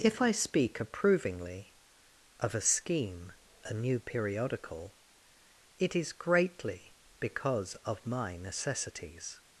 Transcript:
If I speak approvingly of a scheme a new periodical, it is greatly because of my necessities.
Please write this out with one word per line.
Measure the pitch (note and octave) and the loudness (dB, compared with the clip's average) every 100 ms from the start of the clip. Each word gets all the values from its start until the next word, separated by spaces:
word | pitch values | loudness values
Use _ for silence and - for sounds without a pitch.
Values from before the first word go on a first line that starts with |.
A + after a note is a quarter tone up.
If | A3 - | 4 4
I | B3 | 2
speak | G#3+ - E3+ A#2 - | 2 2 4 4 0
approvingly | A2 - G3+ F#3 G2+ F2+ F2 F#2 G2+ - _ - - - - - | -8 2 4 6 2 -4 -8 -10 -14 -20 _ -20 -20 -20 -20 -4
of | A#2 | -2
a | A2 | 2
scheme | - - - E3 G#2 F2+ F2+ - - - | 2 0 0 0 -2 -6 -14 -18 -20 -18
a | - | -8
new | A2 B2+ B2 | -2 0 0
periodical, | - B2 G#2 G2+ C3 A2+ - E2 E2+ - _ _ - - - - - - | -2 -2 0 0 -2 -4 -8 -10 -10 -16 _ _ -20 -20 -20 -20 -20 -2
it | F3+ | 0
is | F3+ D3+ | 0 -2
greatly | - E3+ F3 F3+ - A2+ F#2 - - - - | -6 4 6 6 0 -6 -6 -14 -20 -20 -6
because | A#2 - C#3 A#2+ F#2 - | -6 0 0 0 -2 -6
of | - G#2+ | -4 -4
my | A#2 B2 G#2 | -2 -2 -2
necessities. | F2 F#2+ - - B2+ - - D#2+ E2 - - - - | -6 -8 -6 -4 -4 -6 -8 -12 -12 -14 -14 -20 -20